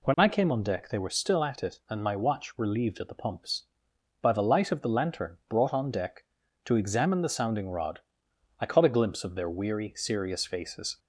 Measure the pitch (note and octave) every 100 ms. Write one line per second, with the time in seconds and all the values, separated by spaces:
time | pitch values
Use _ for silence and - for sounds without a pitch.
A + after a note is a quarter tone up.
0 | - C#3 G#3 - F#3 A#2+ G2+ F#2 - G#2
1 | F#2+ - - F#3 D3 C3+ F2+ - _ G#2+
2 | G#2 G2+ A#2+ C#3+ - - A2 A2 A#2+ F2+
3 | - - A2+ F2+ - - _ _ _ _
4 | _ _ A#2+ G#2 G#2 D#3 G3+ D3+ - A2+
5 | E3 - E2 F2 _ A2 B2+ C3+ C#3 A2
6 | F2+ - _ _ _ _ - A#2 G2 A2
7 | D#3+ F#3 E3 - A#2 G#2+ F#2+ F2+ D#2+ D#2
8 | _ _ _ _ _ _ A2+ - E3 A#2
9 | A2 - F#2+ F2+ F2 E2+ G#2 G#2+ G#2 -
10 | - G#2+ F#2+ F#2 - F2+ E2+ - - -